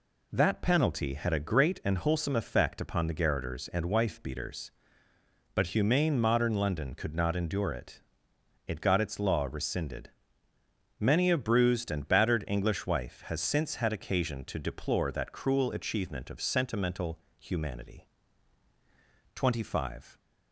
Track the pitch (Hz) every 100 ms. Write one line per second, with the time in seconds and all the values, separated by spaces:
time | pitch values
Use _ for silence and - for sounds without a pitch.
0 | _ _ _ 107 160 - - 175 107 -
1 | 69 67 90 78 73 120 156 190 98 92
2 | 147 156 - 127 - 104 80 - 87 87
3 | 80 80 80 71 64 62 - 87 85 107
4 | 113 - 67 62 57 - - _ _ _
5 | _ _ _ _ _ - 92 113 101 131
6 | 156 139 113 117 117 107 101 85 67 76
7 | 80 80 82 85 85 95 92 62 - -
8 | _ _ _ _ _ _ - 82 101 98
9 | 104 - 101 82 69 73 - 92 76 58
10 | 55 _ _ _ _ _ _ _ _ _
11 | 110 165 180 165 110 120 123 120 - 76
12 | 71 95 110 117 - 101 101 98 - 78
13 | 62 - - 82 - 147 156 - 113 107
14 | - 92 78 69 67 82 76 - - 107
15 | 71 69 67 - 135 135 127 98 - 107
16 | 92 69 65 67 - 127 127 107 90 90
17 | 85 82 _ _ - 87 76 62 53 53
18 | _ _ _ _ _ _ _ _ _ _
19 | _ _ _ - 131 117 104 85 64 57
20 | - - _ _ _